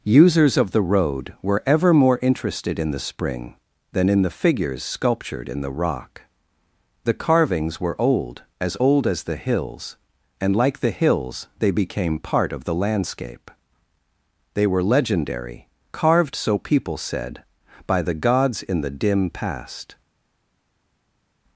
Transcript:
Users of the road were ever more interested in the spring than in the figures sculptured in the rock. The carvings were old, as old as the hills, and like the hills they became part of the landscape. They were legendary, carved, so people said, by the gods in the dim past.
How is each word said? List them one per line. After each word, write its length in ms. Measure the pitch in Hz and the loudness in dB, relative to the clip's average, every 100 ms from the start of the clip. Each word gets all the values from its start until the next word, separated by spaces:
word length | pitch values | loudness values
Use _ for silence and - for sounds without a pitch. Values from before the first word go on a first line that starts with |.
Users 540 | 107 123 175 160 151 139 | 6 8 8 8 4 4
of 140 | 101 | 0
the 100 | 113 | 0
road 540 | 90 98 80 67 65 - | 2 2 2 -2 -8 -8
were 180 | 98 101 - | -2 -2 2
ever 260 | 156 180 | 2 6
more 240 | 156 131 123 | 6 6 4
interested 560 | 127 127 104 - - 80 | 0 0 -2 -4 -6 -2
in 100 | 80 | -2
the 80 | 69 | -4
spring 560 | - - 80 62 60 - _ _ _ | -8 -6 -4 -4 -10 -16 _ _ _
than 160 | 95 95 | 0 2
in 140 | 98 | 4
the 80 | 92 | 2
figures 520 | - 175 127 76 64 | 2 0 0 -4 -6
sculptured 640 | - - 127 117 - 64 60 | -10 -4 -2 -2 -6 -10 -8
in 140 | 69 | -6
the 80 | 69 | -6
rock. 540 | 69 87 67 - - _ _ _ _ _ _ _ _ | -2 -4 -4 -10 -20 _ _ _ _ _ _ _ _
The 100 | 117 | -4
carvings 680 | 113 - 165 143 85 80 78 | -4 0 2 2 0 -2 -4
were 220 | 87 - | -6 -2
old, 400 | 123 113 64 60 _ _ | 0 0 -2 -12 _ _
as 160 | 90 - | -6 0
old 260 | 131 143 | 2 2
as 180 | 117 87 | 0 -4
the 120 | - | -4
hills, 640 | 76 127 110 64 58 - - _ _ _ _ | -6 -2 -4 -4 -10 -16 -18 _ _ _ _
and 160 | 95 | 0
like 240 | 101 131 - | 2 0 0
the 120 | 120 | -4
hills 560 | - 160 90 64 - - _ | 0 2 2 -2 -12 -16 _
they 120 | 107 | 0
became 460 | 90 90 - 87 78 | 0 -2 -2 -2 -2
part 360 | - 123 87 | -2 -2 -2
of 100 | 71 | -4
the 120 | 78 | -4
landscape. 760 | 85 101 107 92 - 60 58 - _ _ _ _ _ _ _ _ _ _ | -2 0 -2 -4 -8 -12 -12 -20 _ _ _ _ _ _ _ _ _ _
They 120 | - | 0
were 180 | 104 92 | 2 2
legendary, 840 | 92 131 139 95 71 62 60 60 _ _ _ | 2 0 2 -2 -2 -6 -8 -14 _ _ _
carved, 440 | - 160 165 147 | -2 2 2 0
so 220 | - - 104 | -4 -2 -2
people 380 | - 147 - | 2 0 0
said, 480 | 76 - 67 60 - _ _ _ - | -8 -6 -6 -6 -12 _ _ _ -20
by 160 | - 92 | -2 0
the 120 | 85 | 0
gods 500 | 80 120 127 135 107 | 0 2 2 0 -2
in 160 | - 87 | -4 -2
the 120 | 71 | -2
dim 380 | 69 104 98 92 | -2 0 2 0
past. 680 | - 101 65 - - - - _ _ _ _ _ _ _ _ _ _ _ _ _ _ _ | -4 -6 -6 -10 -18 -18 -20 _ _ _ _ _ _ _ _ _ _ _ _ _ _ _